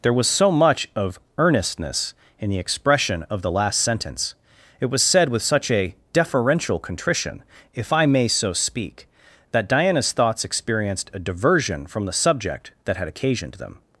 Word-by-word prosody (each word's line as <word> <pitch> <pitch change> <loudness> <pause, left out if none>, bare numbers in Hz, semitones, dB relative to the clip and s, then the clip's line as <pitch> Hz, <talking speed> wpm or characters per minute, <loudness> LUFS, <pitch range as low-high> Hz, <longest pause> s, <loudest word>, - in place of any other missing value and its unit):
There 120 - +2
was 125 -2 +2
so 195 +10 +5
much 155 -3 +3
of 95 -3 -4 0.2
earnestness - - 0 0.2
in 105 - -5
the 100 - -2
expression 105 - +1
of 105 -4 -6
the 90 - -2
last 100 +3 +1
sentence, 115 -3 -2 0.5
it 130 - -2
was 135 -2 +3
said 180 -5 +6
with 115 -2 -2
such 145 -2 +1
a 100 -7 0 0.2
deferential 165 -2 +1
contrition, - - -4 0.3
if 120 +5 -4
I 160 0 +4
may 130 -4 +4
so - - +2
speak, - - -3 0.4
that - - 0
Diana's 170 -10 +3
thoughts 115 -1 +1
experienced 105 -4 -3
a 100 - -9
diversion 90 -5 0
from 105 +6 -6
the 95 - -7
subject 130 - 0
that - - -2
had - - -5
occasioned 125 - -4
them. - - -15
115 Hz, 165 wpm, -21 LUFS, 100-140 Hz, 0.5 s, said